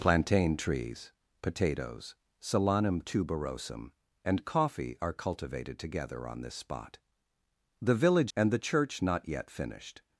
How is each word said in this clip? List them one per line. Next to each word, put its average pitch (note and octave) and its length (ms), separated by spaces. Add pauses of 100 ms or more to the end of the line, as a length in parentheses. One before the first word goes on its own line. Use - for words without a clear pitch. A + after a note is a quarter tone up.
Plantain E2+ 560
trees, A#1+ 540 (320)
potatoes,( C2 720 (240)
Solanum G2 640
tuberosum.) C#2 880 (340)
and F#2+ 200
coffee C#2+ 540
are E2+ 140
cultivated C2 640
together C2 500
on A#1+ 140
this A#1+ 140
spot. - 420 (840)
The A#2 140
village D#3+ 420
and G#2+ 160
the A#2 140
church D3 380
not F2 260
yet C#2 220
finished. A1 500 (180)